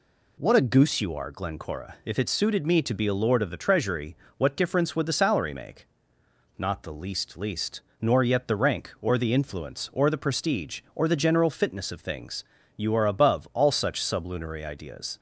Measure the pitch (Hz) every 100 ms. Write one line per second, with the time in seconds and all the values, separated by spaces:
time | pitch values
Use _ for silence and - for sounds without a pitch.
0 | _ _ _ - 160 240 123 131 143 -
1 | 95 73 69 71 87 76 - 69 62 -
2 | - 110 127 - 214 208 151 175 147 101
3 | 107 98 110 127 95 85 - 185 104 82
4 | 76 - - _ 135 - 175 180 170 160
5 | 156 - 202 185 80 69 53 - - _
6 | _ _ _ _ _ - 95 95 87 76
7 | 95 92 - 85 104 85 - - _ _
8 | 113 127 123 123 - 104 135 95 - -
9 | 107 123 117 131 135 92 73 - - -
10 | 143 147 143 - 165 117 76 - _ -
11 | 160 160 160 165 165 - 202 98 - 85
12 | - 69 64 - - _ _ - 107 110
13 | 104 98 143 85 - - 143 - 92 -
14 | - 95 85 90 82 80 76 73 76 52
15 | - -